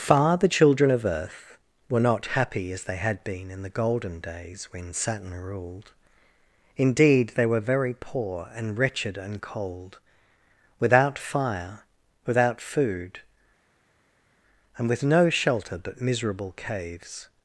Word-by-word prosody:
Far 150 +4 +6
the 185 +2 +4
children 145 -6 +6
of 120 -3 +1
earth 80 -5 -5 0.3
were 120 - +2
not 115 +1 +1
happy 105 -8 -1
as 95 +1 -9
they - - -5
had 105 0 -3
been 95 -2 -9
in 95 +1 -12
the 95 - -9
golden 115 -5 -3
days 85 +3 -12
when 90 -1 -12
Saturn 95 -1 -4
ruled. 95 +2 -12 0.9
Indeed, 130 -2 +5
they 120 - +3
were 115 0 +2
very 125 +2 -1
poor 95 -10 -7
and 110 -2 -7
wretched 130 -6 -1
and 100 +1 -10
cold, 95 -3 -10 0.8
without 130 +4 +5
fire, 105 -9 -4 0.5
without 120 -1 +2
food, 95 - -3 1.6
and 120 - -2
with 120 +2 -1
no 165 +5 +6
shelter 110 - 0
but 95 +8 -12
miserable 110 -6 -3
caves. 85 -3 -10
110 Hz, 135 wpm, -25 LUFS, 95-125 Hz, 1.6 s, Far